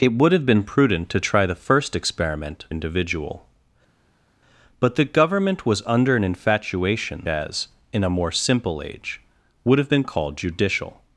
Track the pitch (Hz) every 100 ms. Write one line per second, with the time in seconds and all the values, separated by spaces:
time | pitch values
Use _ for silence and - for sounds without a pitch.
0 | 127 117 160 180 131 107 101 - 139 85
1 | 85 98 - 104 95 87 - 135 139 92
2 | - - 80 76 73 80 - 82 80 87
3 | 85 82 76 - _ _ _ _ _ _
4 | _ _ _ _ _ _ _ _ 123 123
5 | 143 156 160 196 196 185 120 101 - 120
6 | 127 123 95 87 - 107 - 92 90 110
7 | - 78 85 78 - - - _ _ 107
8 | 95 90 85 - - 123 92 78 73 -
9 | - - _ _ _ _ 117 135 139 143
10 | 131 90 76 76 90 85 98 - 85 -
11 | _